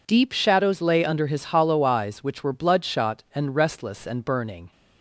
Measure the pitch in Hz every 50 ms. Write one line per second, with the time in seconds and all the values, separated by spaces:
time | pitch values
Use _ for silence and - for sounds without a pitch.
0 | _ - 214 240 262 247 - - - 214 196 190 196 196 196 - 170 170 165 165
1 | 170 156 160 151 156 139 151 143 - - - 165 160 160 160 156 143 131 123 113
2 | 104 104 104 - - 139 131 - - 143 131 120 156 175 180 185 165 - - 139
3 | 113 110 110 - _ _ - 143 147 139 131 147 156 160 - - - 104 98 -
4 | - 87 120 123 113 - 131 127 117 107 95 85 87 87 _ _ _ _ _ _